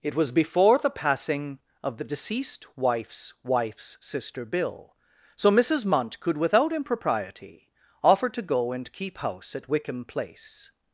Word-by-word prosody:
It 150 Hz, -, -5 dB
was 155 Hz, -5 st, +1 dB
before 180 Hz, -, +5 dB
the 285 Hz, -, +1 dB
passing 145 Hz, -, -1 dB, 0.2 s
of 135 Hz, -5 st, -5 dB
the -, -, -6 dB
Deceased 215 Hz, -, 0 dB
Wife's 120 Hz, -4 st, -1 dB
Wife's 120 Hz, -4 st, -1 dB
Sister 125 Hz, -2 st, -1 dB
Bill, -, -, -5 dB, 0.4 s
so 205 Hz, -, +6 dB
Missus 245 Hz, +5 st, +5 dB
Munt 130 Hz, -, 0 dB
could 170 Hz, -3 st, -2 dB
without 215 Hz, -, +3 dB
impropriety 280 Hz, -7 st, -4 dB, 0.3 s
offer 250 Hz, -2 st, +5 dB
to 240 Hz, 0 st, -5 dB
go 125 Hz, -, -1 dB
and 125 Hz, -1 st, -7 dB
keep 195 Hz, -1 st, -8 dB
house 95 Hz, -1 st, -4 dB
at -, -, -9 dB
Wickham 135 Hz, -4 st, -3 dB
Place. 435 Hz, -, -4 dB
160 Hz, 150 wpm, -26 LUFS, -, 0.4 s, so